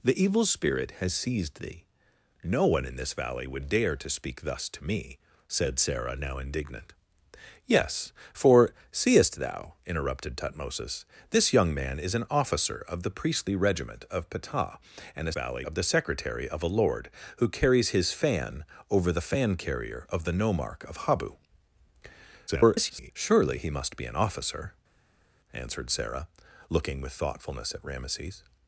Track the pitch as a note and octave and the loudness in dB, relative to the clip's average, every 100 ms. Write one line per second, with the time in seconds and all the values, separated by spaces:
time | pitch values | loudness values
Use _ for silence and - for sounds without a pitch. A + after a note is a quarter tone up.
0 | - - F#3+ G#3+ G#3+ - D2+ C2 B1+ - | 4 4 4 4 2 2 0 0 -4 -2
1 | F#2 - B2 A#2+ D#2+ - - E2+ _ _ | -2 -2 -2 -2 -2 -6 -12 -12 _ _
2 | _ _ _ _ D#2+ B2 F3+ D2+ B1+ B1 | _ _ _ _ -2 2 4 4 0 -6
3 | B1+ - B1 B1 C2 C#2 C#2+ G#2 G#2 C#2+ | -6 -6 -6 -6 -6 -8 0 0 2 -2
4 | D#2 - - B1+ D2 B1+ - - D2+ G#2+ | -6 -6 -6 -6 -6 -6 -10 -8 -4 -4
5 | - - _ _ _ - C#2+ B1+ - B1+ | -6 -18 _ _ _ 0 0 2 0 0
6 | A#1+ C2 C2+ C2+ C2+ D2+ C2+ A#1 - _ | -4 -4 -6 -6 -4 -4 -6 -12 -16 _
7 | _ _ _ - - - - G#3 - - | _ _ _ -20 -20 -20 2 2 2 -6
8 | - - - - C#3 B2 A#2+ - _ - | -10 -16 -20 4 10 10 8 2 _ 0
9 | B3 A#3 - - C2 G1+ - - - E2 | 6 8 6 0 -6 -6 -14 -16 -6 -4
10 | C2+ C2+ - B1+ C#2+ D2+ C2+ - A1+ - | -2 -4 -8 -6 -8 -6 -8 -8 -8 -10
11 | - - - - - B2 F2 C#2 C2 C#2 | -12 -20 0 2 6 6 4 2 -4 -4
12 | F2 A#2 - D3 C3+ - - - - E2+ | -2 -4 0 0 2 0 -2 -6 -8 -6
13 | G2 - E3 D#3+ - G2 G2 F#2+ A#1+ G#1 | -6 -2 -2 -2 -2 2 2 2 -6 -10
14 | - F#2 - F#2+ - C3+ - - - - | -6 -6 -4 -8 -4 -4 -4 -6 -20 -18
15 | - - D#2+ D2 B1 B1 C#2 D#2+ - E3+ | -14 -6 -4 -4 -4 -6 -4 -2 2 0
16 | - C#2 C2 A#1 B1+ D#2+ E2+ G#2 F#2 A#1 | 0 -4 -4 -6 -6 -2 0 4 2 2
17 | - - - - A#2 - C3+ B2+ A2+ G2 | -8 -18 -18 0 0 4 4 6 4 2
18 | F2 - D#3 F#2 A#1 - - - - G2+ | 0 0 0 0 -2 -8 -14 -20 0 2
19 | F2 E2+ - C#3 A#2+ F2 - C2 A1+ A1+ | 4 0 0 0 2 0 -2 -4 -4 -10
20 | - F#2 E2+ F2 A2 F2 G#1+ - - - | -6 -4 0 0 2 0 -2 -8 -14 -6
21 | - C#3+ - - _ _ _ _ _ _ | 0 0 0 -10 _ _ _ _ _ _
22 | - - - - - - A2+ - - - | -20 -20 -20 -18 -6 6 6 6 -2 -6
23 | - - - A3 C#2+ C2 D#2+ C#2+ C2 - | -16 -10 2 4 4 -2 -4 -4 -6 -8
24 | A#1+ B1+ G#2+ - - - F#2+ _ _ _ | -6 0 -2 -2 -8 -8 -12 _ _ _
25 | _ _ _ _ _ - A#1+ - A#1+ - | _ _ _ _ _ -12 -8 -8 -4 -4
26 | A1 B1+ E2 _ - - - D#2+ - C2+ | -4 -6 -8 _ -20 -20 -2 0 0 -6
27 | C2 - C#2+ - - B1+ - - D2 C2 | -8 -4 -4 -4 -10 -8 -8 -8 -8 -10
28 | B1 - D2 - _ _ | -8 -8 -8 -12 _ _